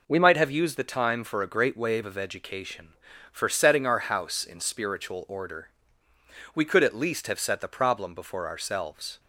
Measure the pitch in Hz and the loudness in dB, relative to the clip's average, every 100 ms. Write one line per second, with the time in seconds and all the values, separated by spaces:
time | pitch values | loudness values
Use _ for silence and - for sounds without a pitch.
0 | _ 156 180 156 151 147 165 139 127 131 | _ 6 8 6 2 2 -2 -2 -4 0
1 | 117 120 113 107 95 107 127 110 117 113 | 0 0 -4 -4 -2 2 0 2 -2 -2
2 | 104 98 95 92 - 95 92 - 85 _ | -2 -8 -8 -10 -10 -10 -10 -14 -18 _
3 | - - - - 107 - 151 151 131 113 | -20 -20 -20 -4 -2 6 6 6 2 0
4 | - 101 85 - - 85 - - 104 92 | 0 -4 -2 -6 -8 -8 -8 -4 -4 -4
5 | - 92 - 98 92 80 - _ _ _ | -6 -10 -8 -10 -10 -12 -16 _ _ _
6 | _ _ _ - - - 156 190 135 107 | _ _ _ -20 -8 -2 4 6 6 2
7 | 165 - - 101 - 101 - - 127 107 | -4 -4 -4 -4 -2 -2 -4 0 2 2
8 | 90 87 101 95 85 82 - 98 78 - | -4 -10 -8 -6 -6 -6 -6 -4 -6 -10
9 | - - | -14 -14